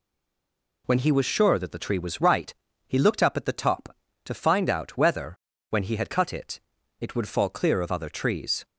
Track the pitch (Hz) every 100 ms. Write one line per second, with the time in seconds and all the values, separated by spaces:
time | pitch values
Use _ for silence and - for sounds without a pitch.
0 | _ _ _ _ _ _ _ _ - 123
1 | 139 135 131 - 208 104 87 85 - 98
2 | 85 - 175 110 - - _ _ _ 131
3 | 175 - 151 143 - - - - - -
4 | _ _ - 123 156 190 160 85 73 -
5 | 160 143 71 92 _ _ _ 110 98 104
6 | 104 - 180 - - - _ _ _ _
7 | 117 120 104 - 98 - 170 104 87 90
8 | 78 - 127 87 - - -